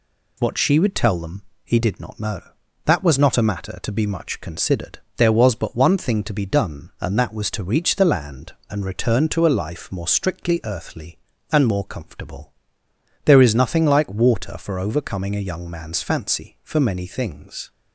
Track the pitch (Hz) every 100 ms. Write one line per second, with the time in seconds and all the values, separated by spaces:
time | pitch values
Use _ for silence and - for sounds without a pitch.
0 | _ _ _ _ 120 - - 147 202 -
1 | 117 90 82 95 - _ _ 117 113 -
2 | - - 107 98 - _ _ _ - 170
3 | 185 135 139 - 110 87 - - - 104
4 | 104 95 - - - 80 - 127 - -
5 | _ - 113 110 127 113 107 117 143 190
6 | - 107 101 101 95 147 95 73 82 _
7 | 90 104 120 110 104 - 92 127 170 -
8 | 185 92 73 67 76 - _ 101 95 -
9 | - 117 156 - 165 113 80 85 - 92
10 | 85 - 185 - - 170 110 87 - -
11 | 80 - _ _ _ 151 127 101 - -
12 | - - - 69 69 _ _ _ _ _
13 | _ _ - 135 127 107 127 165 156 143
14 | - 101 123 117 - 82 - 92 101 131
15 | - 98 98 101 95 85 87 82 80 82
16 | - 156 107 - - _ _ 160 123 90
17 | 90 - 113 73 76 - - _ _